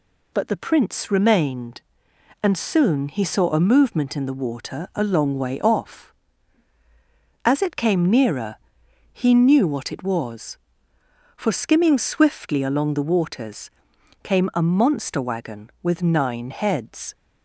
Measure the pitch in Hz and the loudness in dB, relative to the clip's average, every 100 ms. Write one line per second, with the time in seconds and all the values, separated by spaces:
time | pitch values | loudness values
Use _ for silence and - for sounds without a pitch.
0 | _ _ _ - - 190 - 311 196 - | _ _ _ -6 -4 -6 0 2 2 -4
1 | - 196 214 202 143 127 120 - _ _ | -2 2 4 4 2 -4 -10 -14 _ _
2 | _ _ _ _ 208 190 - 320 247 143 | _ _ _ _ -2 -2 0 2 2 0
3 | 143 - 190 - 175 156 185 262 269 165 | -2 -4 -2 0 0 2 4 4 4 0
4 | 139 147 135 135 127 117 - 139 170 - | -4 -4 -6 -4 -6 -6 -10 -10 -8 -4
5 | 208 180 143 135 127 131 220 202 101 - | 0 2 0 -2 -4 0 0 0 -4 -20
6 | - _ _ _ _ _ _ _ _ _ | -20 _ _ _ _ _ _ _ _ _
7 | _ _ _ _ - 277 370 - 226 190 | _ _ _ _ -2 0 -2 -2 0 2
8 | 175 240 254 135 110 110 _ _ _ _ | 4 4 2 0 -6 -10 _ _ _ _
9 | _ - 247 240 247 294 175 143 - - | _ -2 4 6 6 6 4 -2 -8 -8
10 | 185 185 123 113 - - _ _ _ _ | -2 -2 -4 -8 -16 -20 _ _ _ _
11 | _ _ _ _ 233 - - 320 339 277 | _ _ _ _ -2 -2 2 4 4 2
12 | - - 302 - - 143 135 143 151 143 | 0 2 0 0 -4 -2 0 0 0 -2
13 | 143 175 156 - 110 - - _ _ _ | 0 0 -2 -8 -12 -12 -20 _ _ _
14 | _ _ - 190 185 170 165 180 254 302 | _ _ -2 0 0 0 0 2 2 0
15 | - 147 123 117 117 104 107 _ 175 170 | -4 -6 -4 -6 -8 -14 -16 _ -4 0
16 | 175 165 131 117 120 - 214 151 110 - | 0 2 0 -4 -10 -4 -2 -2 -6 -16
17 | - - _ _ | -18 -18 _ _